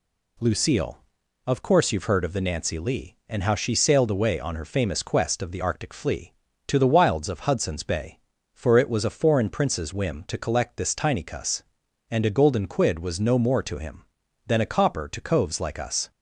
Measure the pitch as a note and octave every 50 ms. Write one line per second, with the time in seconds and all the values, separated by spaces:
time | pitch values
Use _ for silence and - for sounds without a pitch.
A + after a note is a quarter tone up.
0 | _ _ _ _ _ _ _ _ A#2 A#2+ G#2+ - - E3 C#3 F#2+ C#2+ A#1+ - -
1 | _ _ _ _ _ _ _ _ _ B2 B2+ - - - G3+ F3 - - - F#2+
2 | - - G#2 F#2 E2+ E2 F2+ G2 F#2 F2+ F2 E2 - - - D#2+ E2+ A2+ C3+ F#2+
3 | - E2+ _ _ _ - A#2 G2+ E2+ A2 G#2 - - - A2+ - - - D3 C#3
4 | B2+ G#2 G2+ F#2 A2 A2+ F2+ C2+ B1 E2+ E2 D#2+ D#2 - - C#3+ B2 G2+ D#2 -
5 | - - - C3 F#2 - - - G2 E2+ F2 F#2 F2+ F2+ E2 - - - - -
6 | - D3 G2+ C2 F2 - _ _ _ _ _ _ _ - - C#3 C3 B2+ C3+ F3
7 | F3 C3+ E2+ D#2+ D2+ G2+ F2 - - - C#3 A#2 - F#2 D#2+ D2+ - - F#2 D#2
8 | C#2 - - _ _ _ _ _ _ _ _ - - C3 A#2 A#2+ C#3+ - A#2 G#2+
9 | G2+ - - - - D#3+ D3+ C3+ A2+ - - - D3 C3 - - E2 D2+ F#2+ G2+
10 | G2 F2 C#2 D2 D#2+ - - - - A2+ A2+ A#2+ A#2 - _ - F2+ - - -
11 | - D3+ C3+ F#2 D2 - - C#2+ C2 - - - _ _ _ _ _ _ _ _
12 | _ _ A#2 A2+ A2 A2 G2 B2+ C#3+ D3+ B2+ A2 G2 F2+ - - F#3 B2 E2+ D#2
13 | E2+ F2+ E2 E2+ G#2+ A#2 B2+ B2+ A2+ A#2+ C3+ A2 - - F2 C2+ D2 D#2 - -
14 | _ _ _ _ _ _ _ _ _ - A#2 A2+ A2 - - - G3+ F3+ - E2
15 | D2 C#2+ - - - - E3 D3+ G2 D#2+ - - F#2 D2+ - - C#2 A1+ - -
16 | - - _ _